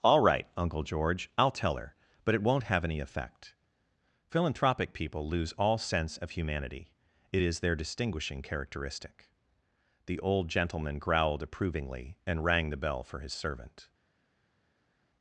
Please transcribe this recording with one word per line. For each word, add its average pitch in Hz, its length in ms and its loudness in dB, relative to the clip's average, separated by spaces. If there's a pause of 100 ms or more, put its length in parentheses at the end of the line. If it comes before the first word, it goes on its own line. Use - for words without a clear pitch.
"All 135 160 8
right, 82 280 6 (100)
Uncle 78 240 2
George, 80 560 0
I'll 131 140 6
tell 76 260 0
her, 60 160 -10 (320)
but 110 80 4
it 107 80 2
won't 123 220 2
have 87 200 2
any 82 160 -2
effect. - 540 -8 (760)
Philanthropic 135 680 2
people 78 340 -4
lose 82 260 0
all 107 220 2
sense 82 420 -2
of 92 140 -8
humanity. 76 640 -6 (380)
It 95 100 2
is 85 200 2
their 85 160 2
distinguishing 78 640 -4
characteristic." - 880 -8 (760)
The 87 160 -4
old 95 280 2
gentleman 82 500 -2
growled 80 440 2
approvingly 73 840 -6
and 80 180 -2
rang 85 240 4
the 73 80 -4
bell 67 260 -4
for - 180 -12
his 73 120 -10
servant. - 560 -8 (1300)